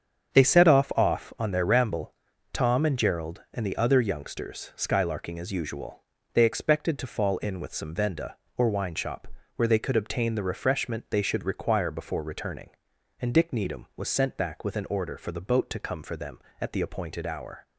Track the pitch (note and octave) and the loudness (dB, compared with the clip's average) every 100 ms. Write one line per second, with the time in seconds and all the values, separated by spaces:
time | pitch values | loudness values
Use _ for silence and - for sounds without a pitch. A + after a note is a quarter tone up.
0 | _ _ _ C#3 C3 F3 F3+ C#3 - - | _ _ _ 6 8 8 8 8 4 2
1 | F#2+ D#2+ - - A2 F2+ F2+ A#2+ A#2+ E2+ | 2 2 -6 -6 -2 2 4 4 2 -2
2 | D#2 _ _ _ _ - A#2+ B2 D#3 C3 | -6 _ _ _ _ 0 2 4 2 2
3 | G#2 E2+ D#2+ E2+ _ - G#2+ F2+ A#2+ C3 | 0 0 -4 -8 _ -4 -2 0 4 4
4 | A2 D2+ C#2 - - - - - - G2 | 4 -4 -6 -8 -8 -10 -14 -8 -2 0
5 | F2 D2+ - E2+ F#2 F#2+ D2+ C#2+ A#1 - | 0 -2 -6 -8 -4 -2 -2 -6 -10 -12
6 | _ _ _ - A2+ - - D3+ - C#3 | _ _ _ 4 4 2 0 2 0 -4
7 | A#2+ - G2+ G2 G#2+ F#2 D#2 - D#2 F2 | -4 0 0 0 -2 -4 -6 -8 -6 -2
8 | G#2 D#2+ B1+ - _ - A#2+ G2+ F#2 E2 | -2 -2 -8 -12 _ 0 2 2 -2 -4
9 | - C#2 - - _ - A#2 A2+ - A#2 | -6 -8 -8 -10 _ -2 2 2 2 0
10 | G#2+ B2+ A#2 A2 F#2+ F2+ C3 C3+ - A2+ | 0 -2 0 0 -2 0 0 0 -2 -6
11 | - G#2 G2+ G#2 E2 - - G#2+ F2 D#2 | 0 0 0 -2 -2 -2 0 2 2 -4
12 | - F2 D#2 D2+ F#2+ C#2+ G1+ _ _ _ | -4 -4 -4 -6 -8 -8 -12 _ _ _
13 | _ _ A#2+ C3 E3 A#2 F#2 C2+ - - | _ _ 2 2 2 -2 -2 -6 -12 -10
14 | - - C3+ - E2+ E2 G2+ G#2+ F#2+ G2 | -4 0 -2 0 -6 -4 -4 -4 -4 -4
15 | E2+ C#2+ - E2+ F#2 B2+ - A2 - D#2+ | -4 -6 -8 -8 0 0 0 -8 -6 -8
16 | - D#2+ D2 B1+ _ _ - G2 F2 - | -6 -8 -8 -12 _ _ -6 -2 -2 -4
17 | E2+ E2+ E2 D#2 A1+ - _ | -6 -6 -6 -8 -10 -14 _